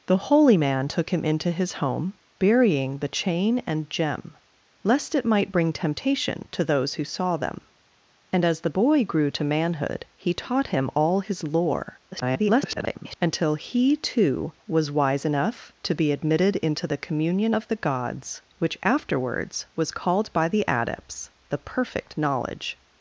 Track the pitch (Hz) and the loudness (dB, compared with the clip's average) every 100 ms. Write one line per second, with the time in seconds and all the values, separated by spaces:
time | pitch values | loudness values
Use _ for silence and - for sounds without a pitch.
0 | - 185 - 294 294 190 143 135 139 - | 2 0 4 6 8 8 4 0 0 -2
1 | 160 170 156 156 175 165 180 - 139 123 | 0 0 0 0 0 -2 -4 -2 -2 0
2 | 170 - _ _ 190 240 240 143 135 139 | -4 -8 _ _ 2 4 4 2 -2 -4
3 | 143 - 196 170 202 247 - 156 151 - | -4 -2 -2 0 0 0 0 -4 -2 -2
4 | 156 127 - - _ _ _ _ 190 277 | -2 -2 -8 -20 _ _ _ _ 0 0
5 | - 302 226 208 - 180 165 - 160 147 | 2 -2 2 2 2 0 0 0 -4 -2
6 | 269 277 - - - - 143 143 139 - | -2 -2 -2 -6 -8 -4 0 0 0 -4
7 | 143 - 180 165 - - _ _ _ _ | -8 -4 -2 -2 -4 -8 _ _ _ _
8 | _ _ _ 185 170 165 165 185 254 302 | _ _ _ 2 2 0 -2 2 4 4
9 | 214 160 147 - 147 151 165 160 - - | 2 2 0 0 0 0 0 -2 -4 -4
10 | - _ 175 170 - 254 269 147 135 151 | -10 _ -4 -4 -2 -2 0 0 0 2
11 | 156 190 196 190 156 160 170 92 - - | 2 2 -2 -6 -2 0 0 -2 -6 -14
12 | _ - 127 - 214 220 - - - - | _ -6 -2 0 4 2 2 -4 -6 -8
13 | - - 170 - 156 151 - 247 262 294 | -12 -2 -2 0 0 0 -2 2 2 2
14 | - - 170 120 113 _ - 160 147 147 | 0 2 2 2 -4 _ -2 0 0 0
15 | 139 139 156 147 170 - - _ - 170 | 2 2 0 0 0 -4 -20 _ -4 0
16 | 151 139 156 160 190 202 156 151 160 - | 2 2 2 2 2 2 -2 -2 -4 -6
17 | - 151 160 185 220 220 - 226 156 131 | -2 0 0 2 0 0 -2 -4 -2 -2
18 | 120 127 - - _ _ 165 - 190 277 | -4 -8 -10 -14 _ _ -4 -2 0 -2
19 | - 131 127 - - - - - 156 - | 0 -2 -2 -4 -6 -8 -8 -4 -4 -2
20 | 180 185 220 165 165 214 - 123 113 - | 0 0 0 0 0 0 0 -2 -2 -6
21 | - - - _ _ 147 - - 247 - | -10 -16 -16 _ _ -8 -4 -4 -2 -6
22 | - - 151 131 - - - - _ _ | -8 -4 -2 -2 -4 -6 -10 -12 _ _